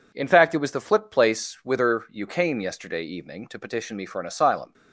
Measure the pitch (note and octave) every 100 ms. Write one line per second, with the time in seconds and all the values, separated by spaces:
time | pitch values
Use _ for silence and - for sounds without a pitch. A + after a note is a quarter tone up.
0 | _ - C#3 F3 E3 D#3 C#3+ C3+ - G#3
1 | G#3+ - A2+ A2 - - B2 C3 A#2+ A2+
2 | - G#2 G2+ - F3 B2 F#2 - F#2 E2
3 | D#2+ F2+ D2+ E2 A#2+ - A#2 A#2 - G#2
4 | F#2+ G2 F2 - D3 F2+ B1+ _ _